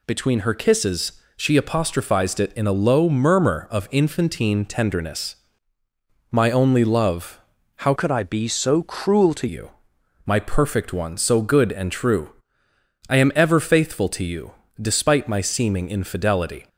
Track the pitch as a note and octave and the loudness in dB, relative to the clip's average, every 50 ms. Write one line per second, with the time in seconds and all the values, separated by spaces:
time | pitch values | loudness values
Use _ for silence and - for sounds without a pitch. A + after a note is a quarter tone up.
0 | _ - A#2 - - C#3 B2+ A2 F#2+ A2+ G#2+ - - A3 A3 A3 - G2+ F2+ E2 | _ -6 -8 -4 -2 -2 -2 0 -2 -4 -4 0 2 2 2 2 2 -2 -2 -4
1 | - - - - _ _ _ - - - D3 C#3 - - - D#3+ D#3+ - - C3+ | -6 -8 -10 -16 _ _ _ -8 -2 2 2 2 2 0 -4 -4 -4 -2 -4 -6
2 | - - G#2+ G2 F#2+ F#2+ - - G2+ - - - G#2+ G2+ G2 G2 G2+ A#2 B2+ D3+ | -2 0 0 0 0 -2 0 -2 -2 -2 -2 -4 -2 0 0 2 2 4 4 4
3 | E3 F3 D3 B2+ B2+ D#3 F#3 G3 E3+ A2+ D#2+ D2+ - - A2+ G#2 F#2+ - - C#3 | 2 2 2 2 4 4 4 4 4 2 0 -2 -8 -6 -6 -6 -6 -2 0 0
4 | D3 D3+ - - E3+ E3 - - A#2+ G#2+ G#2 G#2 G2+ - - - A2+ G#2 F#2+ F2 | 0 0 0 -2 -2 -2 -2 -2 -2 0 0 0 -2 -4 -2 -2 -2 0 -2 -2
5 | E2 D#2 D2 - - - - _ _ _ _ _ _ _ _ _ _ _ _ _ | -4 -6 -10 -10 -10 -12 -14 _ _ _ _ _ _ _ _ _ _ _ _ _
6 | _ _ _ _ _ _ - A#2 A2+ A#2 A#2 B2+ C3 C3 C3 B2 A#2 A2 A2+ A#2 | _ _ _ _ _ _ 0 2 2 4 4 4 4 4 4 4 4 4 2 2
7 | A2 G2 E2+ F2 - - - - _ _ _ _ _ _ _ - - C#3+ C#3 - | 2 0 -2 -4 -10 -16 -20 -20 _ _ _ _ _ _ _ -4 -2 -2 0 0
8 | - D3+ C#3 A#2+ G#2 - - A2 A2 A#2 - - - C3+ C#3+ E3 E3+ - - - | -2 -2 -2 -2 -4 -4 -4 -4 -4 -4 -4 -4 0 2 0 0 0 -4 -12 -6
9 | - F#3+ G3+ G#3 G3 E3 D3 - - A2+ E2 B1+ - - - _ _ _ _ _ | 0 2 4 4 4 4 2 -2 -6 -6 -6 -10 -14 -16 -20 _ _ _ _ _
10 | _ _ _ _ _ - G#2 G#2+ - - - - D3 - - A#2 - - - F2 | _ _ _ _ _ 0 0 0 0 0 2 2 2 2 0 -4 -4 -4 -6 -6
11 | E2 E2 E2 - - - B2 A2+ G#2+ G#2 C#3 D3 B2 F#2+ D#2+ F#2+ F#2+ F2+ - - | -6 -6 -6 -6 0 2 2 2 2 4 4 4 4 2 -2 -4 -4 -6 -4 -2
12 | - B2 A2 F2 D2 - - _ _ _ _ _ _ _ _ _ _ _ _ _ | 0 0 0 0 -2 -8 -18 _ _ _ _ _ _ _ _ _ _ _ _ _
13 | - - C3 C3 C3 C#3 - D3 E3 D#3 E3 D#3 - - E3 D#3+ D#3 - - - | -6 0 2 2 2 4 4 2 2 4 4 0 4 4 2 2 2 0 -2 -4
14 | G2+ F2 - - F#2+ E2+ E2+ D#2+ A#1 G#1+ - _ _ _ _ - G#2+ A2 - - | -4 -4 -2 -4 -6 -6 -6 -8 -10 -14 -20 _ _ _ _ -6 -4 -2 -2 0
15 | - D3+ D3+ C#3+ - - G#2 G2+ F#2+ - - - B2 G#2+ G2 F#2 F2 E2+ G#2 G2+ | 2 2 0 0 0 -2 -4 -2 -2 -4 -2 -2 0 0 0 -2 -4 -4 -4 -6
16 | F#2 - - F2+ F#2+ G#2+ G2+ F2+ E2+ D#2 D2+ - - _ _ | -6 -4 -6 -2 0 0 0 0 -2 -4 -8 -14 -18 _ _